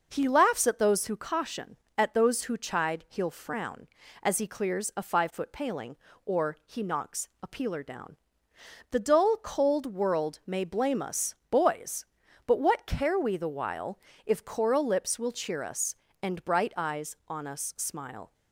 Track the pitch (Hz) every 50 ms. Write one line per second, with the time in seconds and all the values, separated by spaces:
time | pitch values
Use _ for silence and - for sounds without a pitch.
0 | _ _ - 285 277 254 262 294 359 453 480 - - 247 226 - 220 208 208 196
1 | - - 214 - - - 330 330 302 - - - - - - _ _ _ _ -
2 | 214 208 _ 226 226 240 247 - - - 233 208 - - - 175 160 160 165 165
3 | - _ - - 185 165 - - - - 151 226 175 107 - - - _ _ _
4 | - - - - - 208 185 - 220 185 - - 208 185 180 190 208 - _ -
5 | 190 - - 170 170 165 - - 160 _ - - 285 254 185 139 113 120 - _
6 | _ - - _ _ - 190 175 156 151 160 _ _ _ - 240 214 180 165 147
7 | - - - - - _ _ _ - - - - 262 226 175 151 135 - 127 123
8 | - - 165 _ _ _ _ _ _ _ _ - - - - - - _ - 247
9 | 208 277 302 320 370 440 453 440 - - - - 277 285 285 302 262 262 196 180
10 | 202 190 180 160 156 156 156 - _ - 185 190 190 170 190 208 254 277 277 202
11 | 143 - - - - - - _ _ _ - 254 339 - - - - - - -
12 | - _ _ _ _ _ _ _ _ - 240 - 269 349 453 - _ - - -
13 | 277 302 370 392 302 226 190 165 170 160 143 139 127 101 87 80 90 147 196 _
14 | _ - - - _ - 220 - _ - - - 220 226 254 294 302 240 196 185
15 | - - - - 226 247 233 - - - 180 143 123 85 - - - - - _
16 | _ _ _ _ - 190 180 170 _ - 170 175 208 - - 180 165 156 151 151
17 | 151 - - _ _ _ 160 156 147 143 143 147 - - - - - - - 151
18 | 139 131 131 110 87 _ _ _ _ _